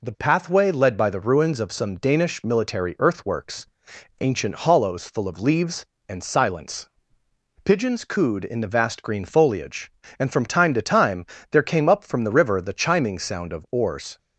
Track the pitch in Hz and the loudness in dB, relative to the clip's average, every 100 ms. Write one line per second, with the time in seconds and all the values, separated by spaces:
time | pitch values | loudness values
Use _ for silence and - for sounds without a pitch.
0 | 117 110 151 175 170 185 196 147 131 104 | -12 -6 0 0 2 2 2 4 2 4
1 | 107 95 104 139 160 127 104 - 104 90 | 0 0 2 2 2 -2 -6 -4 -6 -2
2 | 135 151 170 - 110 117 107 101 90 - | 0 2 0 -4 0 0 0 -2 -4 0
3 | 156 170 101 80 - - - _ - - | 0 0 -4 -6 -6 -16 -16 _ -20 -20
4 | - _ 131 127 107 - 160 170 101 87 | -20 _ -2 -2 -4 -2 4 4 4 -4
5 | - - 95 82 117 160 170 - - _ | -8 -6 -6 -2 0 0 -2 -6 -14 _
6 | - 92 - 143 117 87 69 - - _ | -12 -12 -2 0 2 -2 -10 -14 -16 _
7 | _ _ _ _ _ _ - 196 254 240 | _ _ _ _ _ _ 0 2 2 -4
8 | - 208 143 101 90 117 104 117 113 - | -4 0 0 0 -6 -6 0 0 0 -2
9 | - 104 90 156 151 98 - - - _ | -6 -6 0 2 4 0 -8 -14 -16 _
10 | - - 131 147 117 180 175 120 - 214 | -20 -4 -2 -2 0 2 2 2 2 2
11 | 135 92 87 - - 151 139 170 151 202 | 2 -2 -10 -20 0 0 2 2 4 4
12 | - 131 110 127 143 95 90 - 160 175 | 2 -2 2 2 2 0 -2 -4 0 0
13 | 117 92 - 92 87 85 - 123 104 71 | 0 -4 -8 -8 -6 -10 -6 -2 -2 -4
14 | - - _ | -12 -18 _